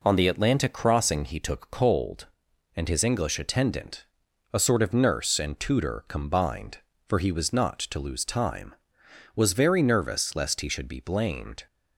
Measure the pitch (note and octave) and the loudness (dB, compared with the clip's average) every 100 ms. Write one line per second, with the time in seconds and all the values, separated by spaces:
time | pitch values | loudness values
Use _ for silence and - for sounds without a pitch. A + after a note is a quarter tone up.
0 | G#2 F#2+ F#2 - G#2+ C3+ B2+ - A#2 A#2 | 4 6 4 4 2 4 0 2 4 4
1 | - D2+ D2 D#2+ - C#2 - - B2 D#2+ | 2 -2 -2 -6 -6 -6 -8 0 2 2
2 | G#1+ - - _ _ _ _ - E2 D#2 | -2 -10 -18 _ _ _ _ -6 -2 0
3 | A#2 A#2+ D#2 - D2+ B2+ C3 - - - | 0 0 -2 -4 -2 0 0 -2 -10 -18
4 | _ _ _ _ _ - - A#2+ G#2+ A#2+ | _ _ _ _ _ -2 2 2 2 4
5 | B2+ B1 - - D2 C#2+ - C3+ D2+ A1+ | 2 2 -2 -2 -2 -6 -2 0 0 -6
6 | - D#2 D2 F2+ E2+ F#2 G#2 - _ _ | -8 -6 0 0 0 -4 -14 -18 _ _
7 | _ G2 F#2+ E2 D#2 B2 G#2 - - D#2 | _ 0 2 0 0 0 0 -2 -8 -6
8 | C#2 C2 - A#2+ G#2+ G1+ G#2 - _ _ | -6 -6 -4 -2 -2 -4 -16 -20 _ _
9 | - - - - A2 G2 D3+ F#3 C3 A2+ | -20 -20 -10 0 2 4 2 4 4 4
10 | C2+ - - D2+ C#2+ - F2+ - C2 B1+ | 0 -4 -4 -4 -2 -4 -4 -6 -8 -10
11 | - G2 A2 B1+ G#1 - - _ _ | -4 -2 -2 -4 -10 -16 -20 _ _